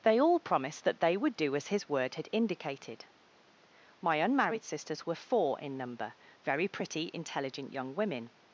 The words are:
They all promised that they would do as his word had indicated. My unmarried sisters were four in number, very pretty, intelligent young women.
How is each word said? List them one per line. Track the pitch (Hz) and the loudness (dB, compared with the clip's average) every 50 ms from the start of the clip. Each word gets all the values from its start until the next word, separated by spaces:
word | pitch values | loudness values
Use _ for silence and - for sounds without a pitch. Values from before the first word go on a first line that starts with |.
| - | 6
They | 226 220 240 | 6 6 8
all | 285 330 359 330 | 6 6 6 4
promised | - - 185 147 131 135 - - - | 2 2 0 0 0 -2 -6 0 0
that | 185 - - | 0 2 4
they | 170 165 175 | 2 2 4
would | 202 254 311 226 | 4 0 0 0
do | - 156 143 135 | 2 0 0 0
as | 143 - | -2 -2
his | - 202 208 - - | 0 -2 -2 0 0
word | 147 135 127 131 - | 0 0 0 -2 -4
had | 165 156 - | -8 -8 -2
indicated. | - 220 233 208 175 - - 151 139 135 - - 113 - - - - _ _ _ _ _ _ _ _ _ - _ - - - - - _ | 0 0 0 0 -2 -4 -6 -8 -8 -8 -12 -14 -14 -14 -16 -20 -20 _ _ _ _ _ _ _ _ _ -20 _ -20 -20 -20 -20 -16 _
My | - 170 160 | 0 2 4
unmarried | 151 165 214 277 269 220 180 226 220 - | 4 4 4 4 4 4 2 0 -2 -4
sisters | - 160 147 - - 156 - - | -6 -8 -8 -6 -6 -8 -6 -4
were | 170 165 | -4 -4
four | - - - 262 226 175 139 123 - | -4 -2 0 2 2 4 2 0 -2
in | - 143 135 | -4 -8 -6
number, | 135 127 123 123 113 113 110 117 _ - - - _ | -6 -6 -8 -6 -8 -8 -10 -10 _ -20 -20 -20 _
very | - 151 135 151 180 | -2 -2 0 0 0
pretty, | 196 - - 196 - - 156 160 185 | -2 -4 -6 -8 -6 -4 -6 -6 -6
intelligent | - 170 160 - - 151 139 135 - - 135 - | -8 -10 -10 -6 -6 -4 -4 -4 -6 -8 -10 -8
young | - 139 127 131 135 | -6 -6 -6 -6 -2
women. | 180 214 208 147 120 113 117 _ _ _ _ | -2 -2 -2 -2 -6 -8 -12 _ _ _ _